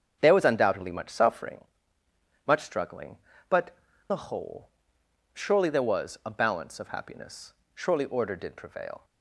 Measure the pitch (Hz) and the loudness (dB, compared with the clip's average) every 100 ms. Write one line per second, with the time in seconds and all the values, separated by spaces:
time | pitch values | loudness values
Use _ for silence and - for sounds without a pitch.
0 | _ _ 147 190 160 113 104 98 92 87 | _ _ 6 8 6 4 2 2 -6 -8
1 | - - 120 - - - - _ _ _ | -10 2 2 2 -12 -12 -20 _ _ _
2 | _ _ _ _ - 151 - - 87 - | _ _ _ _ 2 2 2 -6 -6 -10
3 | 73 - _ - _ 180 180 _ _ _ | -14 -16 _ -20 _ 0 0 _ _ _
4 | _ 190 - 101 50 50 - _ _ _ | _ -6 -4 -8 -8 -14 -18 _ _ _
5 | _ _ _ - - 202 175 143 123 92 | _ _ _ -14 0 2 2 0 0 0
6 | 73 - - 107 113 90 73 - 101 - | -2 -10 -14 0 0 0 -8 -12 -10 -10
7 | - - - - - _ _ - - 160 | -10 -16 -16 -16 -20 _ _ -6 -2 0
8 | 139 123 104 90 85 - - - 50 - | 0 -2 -2 -4 -8 -12 -14 -12 -12 -14
9 | _ _ | _ _